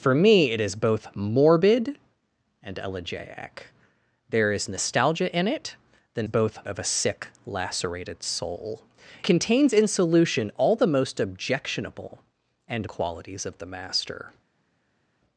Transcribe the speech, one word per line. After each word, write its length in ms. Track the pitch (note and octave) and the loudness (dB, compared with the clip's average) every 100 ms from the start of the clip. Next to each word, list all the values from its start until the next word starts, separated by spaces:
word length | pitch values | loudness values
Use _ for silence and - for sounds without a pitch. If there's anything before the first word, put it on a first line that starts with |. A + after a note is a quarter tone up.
For 140 | C#3 | 2
me 340 | C3 G3+ G#3 C3+ | 4 6 6 4
it 100 | A2+ | 0
is 140 | G#2 | -2
both 420 | G2+ A2+ A2 - | 0 0 0 -4
morbid 840 | G2+ G2+ A#2+ D3+ E3 G3 B3 A3+ D4 _ _ _ _ _ _ | -6 0 4 6 6 4 2 -2 -10 _ _ _ _ _ _
and 160 | G#2+ G2 | -14 -10
elegiac. 920 | G2+ F#2+ E2 F#2 - - - - - _ _ _ _ _ _ | -8 -8 -8 -10 -12 -16 -16 -18 -20 _ _ _ _ _ _
There 200 | A2+ G#2 | 2 2
is 160 | G2+ - | 2 -4
nostalgia 640 | F#2+ - B2+ C3+ E3 F3+ E3+ | -4 -2 2 2 2 -2 0
in 100 | F#3+ | -2
it, 280 | D#4 - - _ _ _ | -2 -8 -16 _ _ _
the 80 | - | -6
both 420 | A2 A#2 A2 - G#2 | -2 0 0 -2 -10
of 120 | F#2+ | -6
a 40 | |
sick, 440 | F2+ - A2 - - _ | -4 -2 -2 -4 -14 _
lacerated 760 | - G2 F#2 - F2+ F2 F2+ E2+ | -10 -6 -4 -4 -6 -6 -10 -10
soul. 580 | - - E2+ F2 - - _ _ - - | -8 -6 -6 -8 -10 -12 _ _ -20 -6
Contains 500 | - E3+ - A#3+ D4 | 2 2 4 4 4
in 120 | G#3+ G#3+ | 4 2
solution 680 | - E3+ E3 E3+ - G#2+ - | 2 4 4 4 0 -4 0
all 200 | C#3 A3 | 2 2
the 120 | G3+ | 2
most 320 | C#3 C3 - | 2 0 -2
objectionable 1040 | G#2+ F#2 - C3 - - F#2 - G2 - _ _ _ _ _ | -4 -4 -4 -4 -4 -8 -8 -12 -16 -18 _ _ _ _ _
and 240 | A#2 | -6
qualities 640 | G2+ - E2+ E2+ E2+ F#2+ G2 | -6 -4 -6 -6 -12 -10 -12
of 100 | - | -12
the 100 | F2 | -14
master. 680 | F#2 F#2 - - - - _ _ _ _ _ _ _ _ _ _ | -12 -6 -6 -6 -12 -16 _ _ _ _ _ _ _ _ _ _